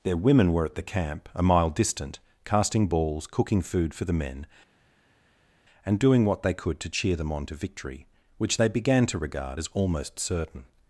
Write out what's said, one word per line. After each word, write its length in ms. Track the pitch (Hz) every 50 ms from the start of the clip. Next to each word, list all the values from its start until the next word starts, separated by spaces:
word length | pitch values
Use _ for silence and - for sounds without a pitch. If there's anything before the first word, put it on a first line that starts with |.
| _
Their 140 | 98 90
women 340 | 82 92 131 143 131 95 90
were 140 | 82 85 82
at 100 | 76 -
the 60 | -
camp, 480 | 82 - - 98 82 76 76 - _ - -
a 80 | - 90
mile 260 | 92 90 87 82 80
distant, 480 | 76 - - - - - 71 69 - - _ _ _ _ _
casting 440 | - 107 104 101 - - 110 107
balls, 400 | 85 85 80 80 78 76 78 -
cooking 340 | - - - 117 - 110 98
food 320 | 85 - - 92 82 76 -
for 120 | - 101
the 80 | 90 87
men, 340 | 80 73 65 67 67 73 _ _ - _ _ _ _ _ _ _ _ _ _ _ _ _ _ _ _ _ _ _ _ _ _ _ _ _
and 160 | 98 104 101
doing 240 | 135 135 131 123 110
what 200 | 104 95 - -
they 100 | 95 87
could 260 | - - 90 78 -
to 100 | - 82
cheer 260 | - - - 95 90
them 160 | 80 80 78
on 140 | 76 73 73
to 80 | - 78
victory, 500 | 73 - - _ - - 67 65 69 - _ _ _ _ _ _
which 180 | _ 110 104 -
they 140 | - 113 107
began 360 | 101 123 110 135 131 127 123
to 100 | - -
regard 420 | 87 78 71 - 71 67 67 65
as 100 | 80 80 -
almost 500 | _ 101 98 92 85 76 69 - _ -
certain. 460 | - - 92 85 80 - - 69 65 _ _ _ _